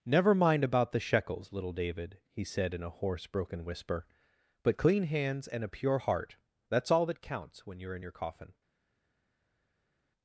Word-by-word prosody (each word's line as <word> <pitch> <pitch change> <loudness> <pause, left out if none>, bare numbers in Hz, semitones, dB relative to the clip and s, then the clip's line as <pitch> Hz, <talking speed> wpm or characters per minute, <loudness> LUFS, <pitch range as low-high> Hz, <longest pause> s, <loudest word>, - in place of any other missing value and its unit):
"Never 180 +11 +7
mind 165 -6 +5
about 125 -2 +3
the 120 - +2
shekels, 105 - 0
little 95 -2 -5
David," 85 +2 -5
he 105 - -7
said 95 -1 -2
in 90 - -5
a 85 - -6
hoarse, 95 +1 -4
broken 90 -4 -4
whisper. 85 0 -6 0.6
"But - - +3
clean 190 +6 +5
hands 140 -4 -1
and 120 - -6
a 110 - -3
pure 135 +8 0
heart 130 - -1 0.3
that's 120 +7 +1
all 165 0 +6
that 170 - -4
counts - - -9
when 95 -3 -13
you're 95 0 -8
in 90 - -11
your 90 -1 -11
coffin." 80 -2 -9
100 Hz, 175 wpm, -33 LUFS, 90-135 Hz, 0.6 s, Never